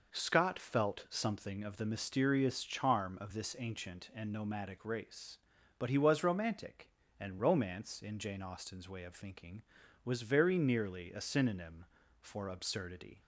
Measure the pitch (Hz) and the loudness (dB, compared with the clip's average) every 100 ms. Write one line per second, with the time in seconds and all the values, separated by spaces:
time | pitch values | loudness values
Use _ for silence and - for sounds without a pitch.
0 | _ - - 165 180 - - 120 104 - | _ -6 4 4 4 -2 -2 2 2 0
1 | - - 110 104 104 98 104 101 110 110 | -8 -2 0 -2 -4 -6 -6 -4 -2 -2
2 | - 135 135 139 131 - - - 135 113 | -2 2 4 6 4 0 -6 0 4 4
3 | 95 95 98 104 104 - 120 107 95 90 | 2 -6 -6 -6 -6 -6 -6 -6 -8 -10
4 | - 107 107 107 104 104 98 95 110 113 | -12 -8 -4 -2 -2 -2 -4 -8 -4 -4
5 | - - - - _ _ _ _ 120 139 | -6 -14 -14 -16 _ _ _ _ 2 6
6 | 151 151 180 180 226 - - - - _ | 6 6 4 2 0 -2 -10 -14 -20 _
7 | _ _ 101 92 127 175 98 90 - - | _ _ -8 2 4 6 2 -2 -8 -10
8 | 104 107 104 98 95 90 - 95 92 92 | -6 -4 -4 -4 -6 -8 -10 -12 -10 -10
9 | 90 - 101 92 85 101 _ - - _ | -10 -10 -12 -12 -12 -14 _ -20 -20 _
10 | 123 123 113 139 175 180 143 120 101 92 | -2 -2 4 6 6 6 6 4 2 -4
11 | 87 98 - 143 127 92 82 82 - _ | -10 -8 -2 2 2 0 -8 -14 -20 _
12 | _ _ - 107 98 90 - 107 90 90 | _ _ -10 -6 -6 -4 -4 -4 -6 -10
13 | 101 - | -14 -16